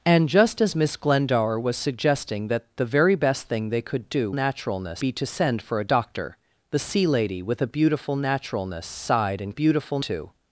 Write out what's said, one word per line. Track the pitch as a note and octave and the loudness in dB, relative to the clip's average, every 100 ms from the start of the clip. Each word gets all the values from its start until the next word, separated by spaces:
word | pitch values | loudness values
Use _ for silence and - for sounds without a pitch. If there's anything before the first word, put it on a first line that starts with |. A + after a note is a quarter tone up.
And | - E3+ D#3 | 6 4 6
just | F3 A3+ - | 4 4 4
as | G#3+ | 0
Miss | D#3+ D3+ - | 2 0 0
Glendower | D3 C#3 C3+ B2 A2 A2+ | 2 2 4 2 2 0
was | B2 A#2+ | -2 -2
suggesting | C#3 B2 D3+ C#3 - G#2 G#2+ | -4 0 0 0 -2 -6 -2
that | A#2 _ - | -4 _ -6
the | |
very | B2 C#3 F3 | 0 4 4
best | F#3+ C#3 C3+ - | 4 2 0 -4
thing | A2+ A2 | -4 -2
they | A#2 | -4
could | - C3 G#2+ | -2 -6 -2
do | D3 A2 | -2 0
naturalness | C#3 C3+ - - F#2+ F#2 E2+ | 0 -2 -2 -6 -4 -6 -4
be | C3+ | -4
to | - C#3 | -2 -8
send | - D#3 A2+ | -2 0 0
for | - G#2+ | -2 -4
a | |
doctor, | G#2 B2+ - - D2+ - _ _ _ | 2 0 0 -8 -8 -12 _ _ _
the | D3+ | -4
Sea | - G3+ F3+ | -2 0 2
Lady | B2+ G#2+ F#2 | 2 0 -4
with | F#2+ A#2+ | -4 -2
a | B2 | -2
beautiful | D3 D#3 D3 - C#3 | 2 2 2 -2 -2
naturalness | C#3 C3+ - G#2+ F#2+ E2+ - | 0 -2 -2 -4 -4 -6 -10
sighed | - - A#2+ G2+ G2 | -12 0 2 2 -2
and | G2 | -6
beautiful | G2+ D#3 D3+ - C#3+ | 0 2 2 -2 -6
to. | C3+ F2+ D2+ _ _ | -4 -6 -8 _ _